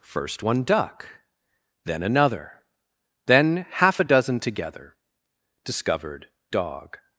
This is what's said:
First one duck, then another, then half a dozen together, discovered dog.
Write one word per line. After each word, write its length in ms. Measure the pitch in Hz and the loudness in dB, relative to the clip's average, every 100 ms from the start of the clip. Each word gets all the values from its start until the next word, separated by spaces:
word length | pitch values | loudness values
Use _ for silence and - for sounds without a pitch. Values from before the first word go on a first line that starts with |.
First 420 | - 73 71 - | -8 -8 -8 -6
one 220 | 107 123 | -2 -2
duck, 420 | 123 202 98 - - - _ _ _ _ _ _ 82 | 2 0 0 -10 -20 -20 _ _ _ _ _ _ -8
then 160 | 80 | -4
another, 600 | 92 135 143 98 78 - _ _ _ _ _ _ - | 0 2 2 0 -12 -20 _ _ _ _ _ _ 4
then 380 | 131 156 170 180 | 6 6 0 -6
half 320 | - 185 190 | 2 2 2
a 40 | |
dozen 380 | 151 131 127 123 | 4 4 4 -2
together, 560 | 123 98 80 - 71 _ _ _ _ _ _ _ | -4 -6 -8 -12 -20 _ _ _ _ _ _ _
discovered 640 | - - - 80 78 71 - _ _ | -10 -6 -2 -4 -4 -14 -18 _ _
dog. 480 | 104 85 71 - - _ | -4 -4 -8 -14 -20 _